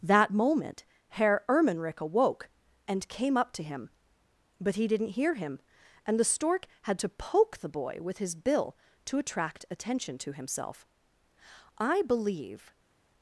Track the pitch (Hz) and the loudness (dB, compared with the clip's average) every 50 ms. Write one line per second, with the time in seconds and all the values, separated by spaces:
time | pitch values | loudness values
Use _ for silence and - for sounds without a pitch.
0 | - 165 196 208 214 - 190 208 226 269 320 262 147 - - - _ _ _ _ | 2 4 6 6 6 4 2 2 4 4 2 2 0 -4 -10 -14 _ _ _ _
1 | _ _ - 196 220 214 202 - - - 269 320 339 240 175 165 165 160 160 - | _ _ -2 2 4 4 4 2 2 2 4 6 6 4 2 0 -4 -6 -6 -6
2 | 160 156 165 220 254 214 - _ - - _ _ _ _ _ _ _ - 196 196 | -8 0 2 4 4 4 2 _ -12 -20 _ _ _ _ _ _ _ -2 -2 -2
3 | - _ - - 240 277 269 240 247 - - - 160 151 143 131 110 - _ _ | -2 _ -4 -2 0 2 2 2 0 -2 -4 -10 -8 -8 -8 -10 -10 -14 _ _
4 | _ _ _ _ _ _ _ _ _ _ _ _ 185 202 - 202 226 208 220 202 | _ _ _ _ _ _ _ _ _ _ _ _ -4 -2 0 0 0 0 0 0
5 | 220 214 180 220 277 339 330 226 165 143 131 - _ _ _ _ _ - - _ | 0 -4 -2 0 0 0 0 -2 -4 -6 -8 -10 _ _ _ _ _ -20 -20 _
6 | _ - 220 226 226 - - - 302 320 359 370 - - - _ - - 196 - | _ 0 2 2 2 2 2 0 2 0 0 0 -2 -10 -20 _ -4 -4 -4 -2
7 | - 202 _ - - - - 392 440 - - - - 156 147 151 127 123 - - | -4 -6 _ -10 -8 2 6 6 6 6 2 -12 -12 -8 -6 -6 -6 -6 -6 -8
8 | 165 180 190 - 208 180 170 160 _ 254 294 247 - - - _ _ _ _ _ | -8 -8 -6 -6 -6 -8 -8 -4 _ 2 2 2 0 -2 -8 _ _ _ _ _
9 | _ - - 277 285 - - 180 165 156 - - - _ 180 - - 214 254 247 | _ -4 -4 -4 -4 -4 -4 -4 -4 -4 -6 -12 -12 _ -12 -10 -4 -4 -4 -4
10 | - - 131 131 - 143 139 143 131 135 - - - - - - - _ _ _ | -4 -6 -10 -8 -8 -10 -8 -8 -8 -8 -6 -6 -6 -8 -10 -14 -20 _ _ _
11 | _ _ _ _ _ _ _ _ - - - - - - _ - 220 247 330 403 | _ _ _ _ _ _ _ _ -20 -20 -20 -20 -20 -20 _ -4 -2 0 2 0
12 | 370 240 247 233 214 208 190 160 123 92 101 104 - - _ _ _ _ _ _ | 2 2 0 2 2 -2 -2 -4 -8 -10 -12 -16 -18 -20 _ _ _ _ _ _
13 | _ _ _ _ | _ _ _ _